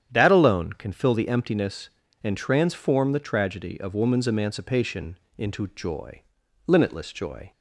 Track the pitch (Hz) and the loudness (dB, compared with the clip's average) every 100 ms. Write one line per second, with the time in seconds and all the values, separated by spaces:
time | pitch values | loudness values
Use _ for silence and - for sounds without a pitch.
0 | _ 120 156 190 143 92 85 - 107 - | _ 4 8 8 8 4 -2 -8 -10 0
1 | 131 113 - 120 117 107 101 - - _ | 2 2 0 -2 -2 -2 -2 -6 -20 _
2 | _ _ 110 98 - 135 170 - - 135 | _ _ -6 -4 0 2 2 -2 0 2
3 | 135 143 - 110 98 95 92 - 95 104 | 2 -2 -2 -2 -2 -4 -10 -10 -6 -2
4 | 120 123 123 107 104 - - 127 113 95 | 2 2 0 0 -2 -6 -2 -2 -2 -6
5 | 82 90 _ - 104 98 98 - 90 76 | -10 -14 _ -8 -8 -6 -8 -6 -8 -8
6 | 62 - _ _ _ _ - 175 123 82 | -10 -20 _ _ _ _ 0 2 2 -4
7 | - - 85 58 98 _ | -14 -10 -10 -10 -18 _